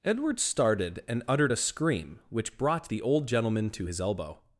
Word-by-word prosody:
Edward 255 +6 0
started 100 - +2
and 115 +1 -2
uttered 135 0 +4
a 120 - +1
scream, 155 +4 0
which 110 -1 -4
brought 160 +5 0
the 110 0 -4
old 145 +3 +2
gentleman 110 -2 +1
to 100 -5 -7
his 85 -1 -5
elbow. 95 +1 -4
115 Hz, 185 wpm, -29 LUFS, 110-150 Hz, -, uttered